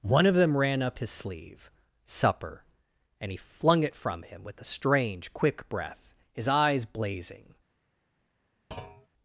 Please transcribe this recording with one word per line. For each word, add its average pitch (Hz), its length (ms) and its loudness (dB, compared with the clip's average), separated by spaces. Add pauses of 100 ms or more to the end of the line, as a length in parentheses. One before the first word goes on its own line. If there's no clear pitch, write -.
One 143 240 4
of 196 80 6
them 170 240 4
ran 139 240 2
up 127 160 -2
his - 140 -2
sleeve 90 580 -6 (340)
supper, - 640 0 (560)
and 101 100 -6
he 92 60 -8
flung 160 460 2
it 143 120 -4
from 85 280 -6
him 92 240 -16
with - 160 -16
a - 40 -14
strange, 123 680 0
quick - 360 -2
breath, - 460 -10 (180)
his 113 140 -4
eyes 139 380 2
blazing. 101 720 -8 (1700)